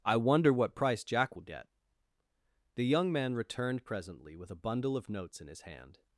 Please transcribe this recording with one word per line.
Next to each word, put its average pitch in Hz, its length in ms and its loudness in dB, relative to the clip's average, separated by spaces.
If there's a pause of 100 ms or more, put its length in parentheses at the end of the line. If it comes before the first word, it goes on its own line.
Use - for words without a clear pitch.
I 110 140 4
wonder 139 340 6
what 120 240 2
price 131 280 0
Jack 120 340 0
will 87 80 -14
get." 82 260 -14 (1040)
The 123 100 0
young 165 260 4
man 131 240 0
returned 123 500 -2
presently 87 520 -8
with 87 140 -14
a 92 40 -10
bundle 123 420 -2
of 117 120 -6
notes 95 320 -8
in 76 80 -14
his 78 140 -16
hand. 65 360 -16 (180)